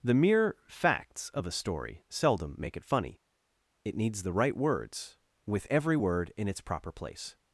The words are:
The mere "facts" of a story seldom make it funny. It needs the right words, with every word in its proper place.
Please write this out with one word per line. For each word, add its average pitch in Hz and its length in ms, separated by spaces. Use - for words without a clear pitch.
The 120 120
mere 208 420
"facts" - 600
of 104 160
a 87 60
story 76 580
seldom 80 480
make - 200
it - 80
funny. 113 340
It - 140
needs 107 260
the 92 80
right 110 260
words, 120 640
with 104 240
every 151 260
word 87 420
in 104 120
its 95 100
proper 82 320
place. - 460